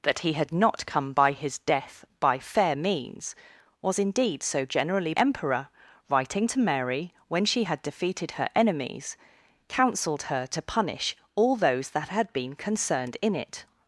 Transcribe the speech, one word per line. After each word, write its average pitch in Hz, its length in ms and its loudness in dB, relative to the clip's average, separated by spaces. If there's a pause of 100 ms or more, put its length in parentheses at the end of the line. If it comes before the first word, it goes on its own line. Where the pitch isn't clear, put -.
That - 160 0
he 165 140 0
had 147 180 -2
not - 340 2
come 139 280 -2
by 139 180 6
his 143 280 -6
death - 460 -2 (140)
by 131 200 2
fair 175 360 2
means 151 600 -4 (460)
was - 180 0
indeed 196 440 0
so 139 220 0
generally 160 520 0
Emperor, 151 500 2 (420)
writing 143 380 2
to 254 120 0
Mary 143 540 0 (140)
when 175 180 2
she 233 180 0
had 170 200 -2
defeated 175 500 -4
her - 240 -2
enemies, 156 600 0 (500)
counselled 220 560 0
her 131 240 -4
to 156 140 -6
punish - 540 -4 (200)
all 247 200 4
those 135 360 0
that 151 180 -4
had 214 240 -2
been 131 220 -4
concerned 143 680 -2
in 208 140 2
it. - 300 -8 (220)